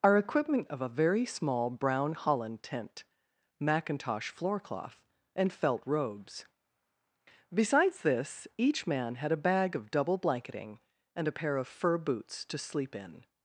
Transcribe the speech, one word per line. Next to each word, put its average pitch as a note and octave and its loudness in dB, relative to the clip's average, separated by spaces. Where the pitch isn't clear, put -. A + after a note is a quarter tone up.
Our G3+ 8
equipment C#4 2
of C3 -8
a B2+ -2
very E3 2
small B2 -2
brown C3+ 0
holland A#2 -2
tent, - -8
macintosh D3 -2
floor F#3+ -4
cloth, - -10
and F#3 2
felt C3 0
robes; B2 -4
besides C4+ 4
this, C3+ 0
each C4+ 2
man B2+ 0
had D3 -4
a D#3 0
bag F#3 2
of G#2+ -6
double D3+ 2
blanketing, G#2+ -4
and D#3+ -2
a D3 -4
pair D3 -2
of C3 -2
fur E3+ 0
boots, C#3 -4
to - -8
sleep - -6
in. F2+ -14